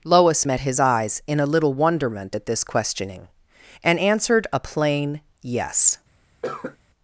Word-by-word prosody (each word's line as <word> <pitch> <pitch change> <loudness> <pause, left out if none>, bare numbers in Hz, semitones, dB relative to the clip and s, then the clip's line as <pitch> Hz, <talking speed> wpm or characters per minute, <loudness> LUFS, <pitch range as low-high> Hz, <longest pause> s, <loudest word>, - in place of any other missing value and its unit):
Lois 170 -3 +5
met 130 -2 -2
his 135 -1 -2
eyes 115 -5 +1
in 150 0 -2
a 145 - +2
little 150 -1 +1
wonderment 130 - -1
at 105 0 -8
this 110 -2 -1
questioning, 95 -5 -5 0.5
and 170 0 +3
answered 215 +4 +2
a - - -1
plain 145 -1 -3 0.2
"yes." 120 -3 +2
145 Hz, 135 wpm, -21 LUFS, 115-165 Hz, 0.5 s, Lois